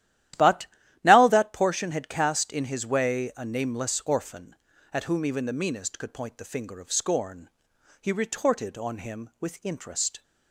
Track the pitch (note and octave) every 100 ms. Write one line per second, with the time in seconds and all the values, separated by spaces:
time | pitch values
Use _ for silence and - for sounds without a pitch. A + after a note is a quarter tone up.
0 | _ _ _ - D#3 F#3+ - _ _ _
1 | E3 A3 B3 G#3+ G#3+ - F#3+ E3+ F#3+ D#3
2 | C3+ - D3+ D#3 - D3+ C3+ C3+ A2+ C3+
3 | B2+ B2+ B2+ - A#2 A#2+ C3+ A#2 C3 -
4 | - C#3 - F2+ F2 _ _ _ _ C#3
5 | - E3+ D3+ C3+ B2 B2+ F#3+ A2+ F#2+ -
6 | A2+ - A#2+ - - C3+ G#2 F#2 F2+ -
7 | - D#3+ F#2+ F#2 E2+ _ _ _ _ _
8 | G3 G3 A3 - C#4+ A#3+ G2+ A2 A#2 A2
9 | A2 G#2+ A2+ _ E3+ - G3 D#3 - E3+
10 | - - _ _ _